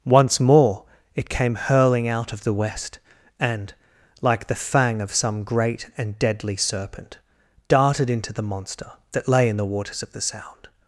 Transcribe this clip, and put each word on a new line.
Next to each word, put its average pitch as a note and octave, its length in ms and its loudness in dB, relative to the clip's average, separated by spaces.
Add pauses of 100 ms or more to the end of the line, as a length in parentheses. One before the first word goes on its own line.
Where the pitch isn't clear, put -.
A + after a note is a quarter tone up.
Once C3 340 6
more, B2+ 440 6 (320)
it - 140 -8
came A#2+ 260 -2
hurling B2+ 520 2
out A#2 260 -4
of G#2+ 100 -12
the A2+ 100 0
west - 440 -4 (420)
and, A2+ 340 -4 (480)
like A#2 260 0
the A#2 80 -2
fang A#2+ 440 0
of G2+ 140 -6
some G#2+ 300 -2
great A#2 540 -2
and G#2+ 200 -6
deadly G#2+ 380 -2
serpent, - 640 -8 (500)
darted C#3 420 2
into A#2 220 -4
the A2 100 -6
monster G2 500 -8 (200)
that - 160 -4
lay B2+ 220 4
in G#2 80 -2
the G#2 80 0
waters G2+ 360 -6
of - 120 -12
the A2 80 -10
Sound. - 480 -10 (180)